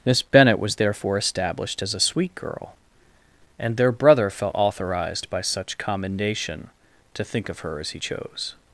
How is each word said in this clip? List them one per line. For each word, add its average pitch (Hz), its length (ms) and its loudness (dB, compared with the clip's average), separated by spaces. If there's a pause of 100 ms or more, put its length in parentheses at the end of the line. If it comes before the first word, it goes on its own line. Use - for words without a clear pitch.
Miss 127 200 2
Bennet 131 360 8
was 107 160 -4
therefore 104 420 0
established 95 680 -4
as 92 100 -4
a 95 60 -6
sweet 175 340 0
girl; - 420 -10 (840)
and 113 180 -2
their 123 140 4
brother 123 400 6
felt - 240 -4
authorized 90 760 -2
by 92 120 -4
such - 360 -6
commendation 98 960 -4 (420)
to 104 100 -6
think - 260 -4
of 85 100 -10
her 78 200 -8
as 76 120 -8
he 87 80 -14
chose. - 580 -10 (180)